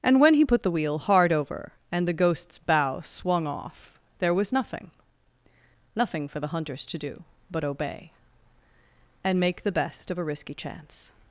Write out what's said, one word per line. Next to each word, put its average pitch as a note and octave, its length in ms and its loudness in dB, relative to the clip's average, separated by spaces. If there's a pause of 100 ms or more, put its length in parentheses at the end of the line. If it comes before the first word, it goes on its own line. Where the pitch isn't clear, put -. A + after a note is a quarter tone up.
And C4 160 6
when D#4 140 8
he D4+ 120 6
put A#3+ 180 2
the F#3 80 2
wheel D#3 260 0
hard F3 340 4
over - 420 -2 (180)
and F3 160 0
the F3 60 -2
Ghost's E3+ 440 0
bow D3 460 0
swung F3 440 -2
off, - 460 -10 (260)
there F3 140 0
was G3 180 0
nothing B3 400 -4 (1000)
nothing E3+ 320 -2
for C#3+ 140 -8
the C#3+ 80 -4
hunters D3+ 380 -6
to - 120 -10
do D3 240 -8 (280)
but D#3+ 160 -4
obey - 480 -6 (1120)
and F#3+ 120 2
make F3+ 260 0
the G3+ 100 -2
best D#3 360 -4
of E3+ 80 -4
a F3+ 60 -6
risky D3 300 -8
chance. - 580 -14 (200)